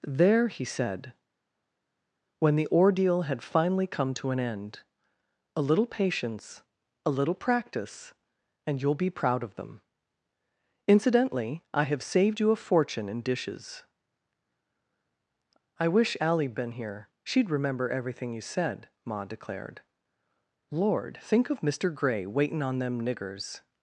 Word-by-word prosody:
"There!" 190 - +5
he 155 - -7
said, - - -4 1.3
when 150 -1 +5
the 155 0 +1
ordeal 185 0 +5
had 140 -8 -4
finally 185 +4 +2
come 135 -7 -2
to 130 0 -3
an 130 - -1
end. 105 -4 -6 0.8
"A 155 - +1
little 155 - +3
patience, 175 - -3 0.4
a - - +4
little 140 +4 +1
practice, 245 - -3 0.5
and 140 -3 -2
you'll 145 +1 +1
be 185 0 +1
proud 125 -8 0
of 115 -5 -9
them. - - -12 1.1
Incidentally, 205 - +4
I 145 0 +3
have 145 -3 -2
saved 205 +3 +3
you 215 0 +4
a 220 - +5
fortune 150 - +1
in 115 +4 -6
dishes." 485 - -5 1.9
"I 165 0 +2
wish 220 +6 +3
Allie'd 155 -6 +1
been 120 0 -4
here. 105 -4 -9
She'd 255 - +1
remember 135 -3 -1
everything 125 -1 -5
you 115 - -8
said," - - -4 0.2
Ma - - -6
declared. - - -11 0.9
"Lord! 190 +8 -1
Think 240 +5 +3
of 290 - -3
Mister 150 +5 0
Gray 125 - -1
waitin' 145 +8 0
on 130 -1 -2
them 125 -2 -2
niggers!" 100 -5 -6
150 Hz, 135 wpm, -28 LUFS, 125-190 Hz, 1.9 s, There